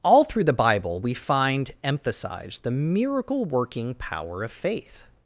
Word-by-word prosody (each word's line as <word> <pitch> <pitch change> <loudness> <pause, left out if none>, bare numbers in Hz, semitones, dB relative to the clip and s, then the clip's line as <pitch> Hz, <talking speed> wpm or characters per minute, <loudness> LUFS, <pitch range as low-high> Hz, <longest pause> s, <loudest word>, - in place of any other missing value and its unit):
All 285 - +9
through 225 -9 -1
the 150 - +5
Bible 100 -7 +2
we 120 +6 -2
find 135 +1 +1
emphasized 140 +1 -2
the 120 - -2
miracle 240 - 0
working 125 - -2
power 85 -6 -8
of 115 - -7
faith. 110 - -6
135 Hz, 150 wpm, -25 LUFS, 115-190 Hz, -, All